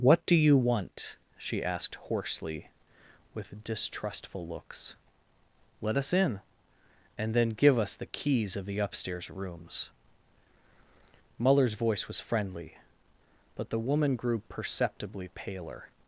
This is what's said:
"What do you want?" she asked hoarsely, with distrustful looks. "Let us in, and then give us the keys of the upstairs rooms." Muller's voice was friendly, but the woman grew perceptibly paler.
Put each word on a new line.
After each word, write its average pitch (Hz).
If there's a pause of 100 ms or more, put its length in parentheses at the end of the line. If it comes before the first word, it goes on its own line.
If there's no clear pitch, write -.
"What 135
do 175
you 151
want?" 120 (220)
she -
asked 87
hoarsely, 85 (720)
with 107
distrustful -
looks. - (840)
"Let 107
us 135
in, 175 (760)
and 110
then 117
give 131
us 107
the 95
keys 117
of 98
the 101
upstairs 92
rooms." 85 (1500)
Muller's 127
voice 113
was -
friendly, 92 (840)
but 117
the 113
woman 143
grew 117
perceptibly 104
paler. 87 (180)